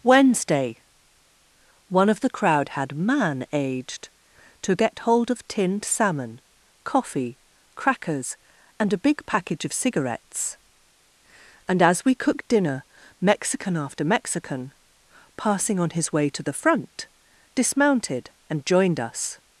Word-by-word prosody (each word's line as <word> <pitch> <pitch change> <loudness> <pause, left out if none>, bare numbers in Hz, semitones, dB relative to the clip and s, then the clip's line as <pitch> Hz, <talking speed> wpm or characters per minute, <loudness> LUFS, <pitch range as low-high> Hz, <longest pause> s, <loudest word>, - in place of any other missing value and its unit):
Wednesday 235 - +5 1.1
one 190 +2 +5
of 220 - +1
the 260 - +2
crowd 150 - +2
had 140 +1 -5
man 165 - 0
aged 130 -3 -4 0.5
to 190 - +2
get 225 +1 0
hold 235 +1 +4
of 250 -2 -3
tinned 200 0 -1
salmon, 135 - 0 0.4
coffee, 140 - -2 0.4
crackers 160 - -1 0.4
and 215 -2 +1
a 205 - -1
big 290 +1 +2
package - - -2
of - - -5
cigarettes; 160 - -2 1.1
and 185 0 +3
as 175 +1 +5
we 260 -1 +4
cooked 290 +2 -2
dinner 155 - +1 0.4
Mexican 200 -1 +1
after 150 +1 -5
Mexican, 145 -4 -2 0.6
passing 205 -1 +1
on 170 -2 0
his 165 -1 -1
way 150 -3 +1
to - - -6
the 145 -2 -5
front, 325 +1 0 0.5
dismounted 255 - +2 0.2
and 155 -3 -5
joined 180 -4 +4
us. 115 -2 -5
180 Hz, 125 wpm, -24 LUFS, 145-230 Hz, 1.1 s, Wednesday